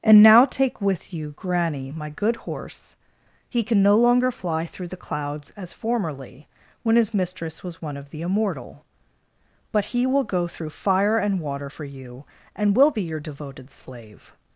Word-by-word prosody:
"And 215 -1 +10
now 220 +3 +10
take 265 -2 -1
with 195 -2 -1
you 155 -3 -6
Grani, 165 -7 -2
my 150 +1 -7
good 210 +10 -1
horse. - - -9 0.5
He 240 -2 0
can 210 -2 +2
no 205 +1 +6
longer 245 +2 +4
fly 165 -8 -3
through 180 +1 -8
the 185 - -8
clouds 145 -3 -6
as 180 -3 -8
formerly, 155 - -4 0.4
when 225 0 +3
his 230 -2 +3
mistress 180 -4 -3
was 175 -3 -8
one 150 -3 -5
of 140 0 -11
the 155 - -8
immortal. 185 - -3 0.9
But 210 -2 +1
he 245 +1 0
will 275 +1 +2
go 180 -7 -1
through 165 -2 -7
fire 200 +6 +1
and 200 -4 0
water 140 -2 -5
for 150 +2 -9
you, 130 -1 -11 0.3
and 210 0 +1
will 285 +3 +7
be 220 -8 -3
your 160 -3 -5
devoted 140 -3 -10
slave." 120 -6 -14
180 Hz, 175 wpm, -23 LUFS, 150-215 Hz, 0.9 s, And